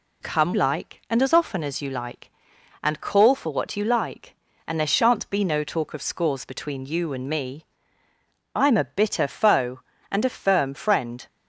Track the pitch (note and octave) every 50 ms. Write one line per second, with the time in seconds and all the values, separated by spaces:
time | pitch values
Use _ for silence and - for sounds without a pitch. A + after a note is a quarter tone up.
0 | _ _ _ _ - - - E3+ D#3 E3+ F#3 G#3+ C#3+ C3 D3 E3+ - _ - _
1 | _ _ A3+ A#3 C4 C4 - E4+ E4 - - E3+ D#3 C#3+ C3+ - D3 C#3 C3 B2+
2 | A#2+ B2 B2 _ - _ _ _ _ _ _ _ _ _ - - - D3 D3+ -
3 | - - - G3+ G#3 A#3+ C4+ - - E3 C3+ C3+ - - - G3+ G#3 A3 A#3+ A3+
4 | E3+ C#3 - - - - _ _ _ _ _ _ _ - D#3+ D#3+ D#3 D3+ - -
5 | A3+ A#3 A#3+ F#3 - _ - G#3 G3+ F3+ D3+ D3+ D3+ - - E3 D3+ - - C#3
6 | - - - - F3 D#3 C#3 C3 - - C3 - - D3+ C#3+ C3+ C3 C3+ D#3 F3
7 | F3 D#3+ C#3 B2+ C3 C#3 D3 D#3 C3+ B2+ C3+ D3+ _ _ _ _ _ _ _ _
8 | _ _ _ _ _ _ _ _ _ _ _ F#3+ C4 D4 A#3+ F#3 C3+ - _ -
9 | G#3+ G#3 - - D3+ C3+ - - - - F3+ C#3+ B2+ B2 B2+ - _ _ _ _
10 | _ _ - G3+ A3 B3+ - - - G3 G3 E3+ C#3 C3+ C3 - - D#3+ D3 D3
11 | A#2+ A#2+ A#2+ B2 - _ _ _ _